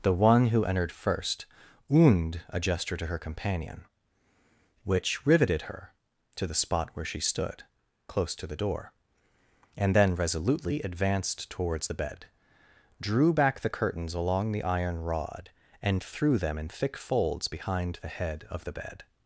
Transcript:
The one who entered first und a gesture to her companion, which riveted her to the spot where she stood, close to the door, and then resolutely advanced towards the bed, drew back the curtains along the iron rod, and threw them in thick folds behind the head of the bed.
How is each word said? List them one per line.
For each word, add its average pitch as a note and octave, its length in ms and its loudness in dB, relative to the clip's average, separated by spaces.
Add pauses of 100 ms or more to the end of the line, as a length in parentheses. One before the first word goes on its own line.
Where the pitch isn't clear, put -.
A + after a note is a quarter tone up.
The F#2+ 100 4
one A2+ 340 6
who A2 180 4
entered F#2 260 0
first - 540 -4 (420)
und F2+ 640 6
a F2+ 100 -2
gesture F2 380 -2
to E2 80 -4
her E2 140 -4
companion, D#2+ 680 -4 (960)
which - 440 0
riveted C#3 360 4
her - 300 -14 (440)
to F#2 100 -2
the D#2+ 80 -8
spot - 380 0
where E2 120 -8
she - 140 -8
stood, - 440 -4 (440)
close - 280 -2
to - 120 -12
the D#2 80 -8
door, E2 380 -4 (840)
and G2 180 2
then G2 200 6
resolutely F2+ 680 0
advanced F#2+ 680 -2
towards E2+ 380 -4
the D#2+ 120 -6
bed, - 280 -8 (760)
drew B2+ 320 2
back C#3+ 260 2
the A2 100 -4
curtains E2+ 460 -4
along F#2 380 0
the G#2+ 100 -2
iron F2+ 380 -2
rod, E2 500 -4 (320)
and F#2+ 180 0
threw D3 380 0
them D#2 200 -2
in D#2 100 -6
thick - 280 -4
folds G2 520 -2
behind F2+ 560 -4
the - 40 -10
head D#2+ 440 -6
of E2 140 -8
the D#2 80 -6
bed. - 320 -12 (200)